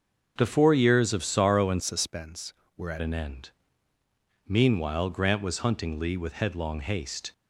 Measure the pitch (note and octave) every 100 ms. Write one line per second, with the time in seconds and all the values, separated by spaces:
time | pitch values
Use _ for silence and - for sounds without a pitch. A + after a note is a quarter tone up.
0 | _ _ _ - A#2+ - D3+ D3 A#2+ B2
1 | A2+ G2+ - - G2 G2+ G2 F2+ - F2+
2 | - E2+ D#2+ E2+ - _ _ - F2 E2
3 | E2 D#2+ D2+ C2+ - _ _ _ _ _
4 | _ _ _ _ - G2 B2+ G2+ D2+ D#2
5 | F2+ E2+ F#2+ G#2 F#2+ E2 A#2+ G#2+ E2+ D#2
6 | E2+ F2+ E2 - G#2 E2+ D#2 D#2 D2+ G2+
7 | C#2+ - - _